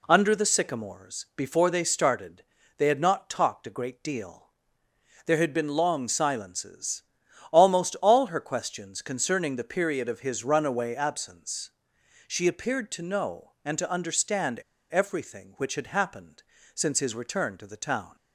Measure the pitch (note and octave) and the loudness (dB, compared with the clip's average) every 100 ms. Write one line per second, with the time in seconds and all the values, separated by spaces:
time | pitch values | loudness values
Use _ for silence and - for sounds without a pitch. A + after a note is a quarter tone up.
0 | - F3+ G3+ G#3 G#3 - E3+ A#2+ G#2 F#2 | 6 4 6 2 2 0 -2 -6 -10 -16
1 | F#2+ - - - C3 E3 F3 F3 E3 - | -16 -16 -12 -8 -2 2 2 2 -2 2
2 | D3+ A2+ F2+ E2+ _ _ _ _ D3 C#3+ | 2 0 -6 -18 _ _ _ _ 0 4
3 | F3 G3 _ - D3+ - A#2 G2+ B2 - | 2 0 _ 0 0 0 -12 -8 -8 -8
4 | D#3 C3 F2+ E2 _ _ _ _ _ _ | -8 -8 -10 -16 _ _ _ _ _ _
5 | _ _ - D#3 E3 D3 D3+ D3 F3 D#3 | _ _ 0 2 2 0 0 2 2 2
6 | A#2+ - D3+ B2+ F#2+ F2 F#2+ F2+ - - | -2 0 0 0 -6 -12 -12 -10 -8 -8
7 | _ _ _ - - D#3+ F#3+ F#3 F3+ - | _ _ _ -20 6 8 10 8 0 2
8 | G3 B3 B3 E3 - B2 - - G2 F#2+ | 6 6 4 -4 -4 -6 -6 -12 -14 -14
9 | - B2+ - F#3 D#3+ B2+ A#2 F#3 E3 C#3 | -8 -4 0 0 0 -4 -6 -4 -2 -2
10 | A#2+ A2+ C3+ A2 A#2+ D3+ D3+ A#2+ A#2+ A#2+ | -4 -4 -6 -6 2 2 2 -2 -4 -2
11 | D3 - - F2 - - - _ _ _ | -4 -4 -12 -14 -12 -12 -12 _ _ _
12 | _ _ _ - F3 E3+ A3+ C4 G#3+ - | _ _ _ 0 0 0 -4 -4 -4 -10
13 | E3+ G3+ C#3 E2+ - _ C#3+ D#3 F3+ F3+ | -4 -4 -4 -8 -18 _ -6 -4 -2 -4
14 | E3+ - - G3+ D3+ A#2 - _ _ F3 | -2 -2 0 0 -2 -4 -14 _ _ -2
15 | G3 F3+ - G2+ F#2+ F#2 C3+ D3+ A2+ G3 | 0 -4 -8 -18 -20 -8 -6 -6 -4 -2
16 | F#3+ G#2 E2+ - _ _ - - E3 C3+ | -2 -6 -20 -20 _ _ -18 -4 -2 -2
17 | C3+ A2 A#2+ G3+ C3+ F#2+ G2+ G#2 - A#2+ | -4 -6 -6 -4 -4 -6 -16 -12 -6 -6
18 | F2+ - _ | -6 -20 _